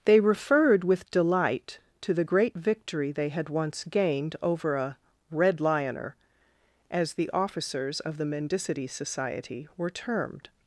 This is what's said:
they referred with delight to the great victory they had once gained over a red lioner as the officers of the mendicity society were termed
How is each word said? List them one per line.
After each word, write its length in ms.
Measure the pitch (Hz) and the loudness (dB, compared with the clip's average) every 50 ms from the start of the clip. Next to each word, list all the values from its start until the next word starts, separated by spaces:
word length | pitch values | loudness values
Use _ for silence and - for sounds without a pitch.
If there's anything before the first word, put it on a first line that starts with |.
| _ | _
they 140 | - 214 220 | 8 8 8
referred 640 | 202 214 208 - - - 285 302 320 285 214 190 180 | 8 6 2 2 2 4 4 6 8 6 6 4 4
with 280 | 175 185 180 - _ | 2 0 0 0 _
delight 680 | - 185 170 170 180 185 170 120 127 - _ - - - _ _ _ _ | 0 2 2 4 2 2 2 0 0 -2 _ -12 -20 -20 _ _ _ _
to 120 | - - 175 | -4 -2 0
the 100 | 165 | 0
great 320 | 170 - 180 190 220 240 _ | 0 2 4 2 2 2 _
victory 560 | 175 160 214 214 220 _ - - 156 143 143 | -2 -2 -2 -2 -2 _ -8 -4 -2 -2 -2
they 200 | 143 - 147 147 | -2 -2 -4 -2
had 200 | 143 170 156 151 | -2 -4 -4 -2
once 340 | 147 156 156 151 - - - | -2 -2 -2 -2 -6 -8 -12
gained 520 | 165 - 208 196 170 143 139 147 160 - - | -2 0 2 2 2 0 0 -2 -4 -6 -2
over 340 | - 175 170 160 - 156 139 | -2 -2 -2 0 -2 -2 -2
a 200 | 139 131 135 139 _ _ _ _ _ _ _ | -2 -4 -6 -8 _ _ _ _ _ _ _
red 280 | 165 156 180 190 180 151 | 0 2 2 2 2 2
lioner 560 | 151 156 156 151 139 131 120 - - - - _ _ _ _ _ _ _ _ _ _ _ _ _ _ _ | 2 2 2 2 0 -4 -6 -6 -10 -10 -12 _ _ _ _ _ _ _ _ _ _ _ _ _ _ _
as 260 | - 175 170 160 - | -2 -2 -2 -2 -2
the 160 | - 165 - - | -4 -4 -2 0
officers 680 | 180 190 196 - - 147 - - 135 131 135 151 - | -2 -2 -2 -4 -8 -8 -6 -6 -6 -4 -4 -6 -6
of 180 | - 156 156 147 | -8 -8 -6 -4
the 80 | 151 | -4
mendicity 640 | 147 147 147 151 147 180 190 - - 156 143 131 127 | -4 -4 -4 -4 -2 -4 -4 -2 -4 -4 -4 -6 -8
society 800 | - - 147 - - - 131 127 - - - - 110 120 151 - _ | -8 -10 -8 -8 -6 -6 -6 -4 -6 -8 -8 -8 -10 -12 -12 -14 _
were 140 | - 170 175 | -6 -6 -6
termed 600 | 180 - - 247 233 202 143 - - 147 - - _ _ _ | _ -8 -6 -4 -2 -2 -2 -4 -8 -14 -16 -20 _ _ _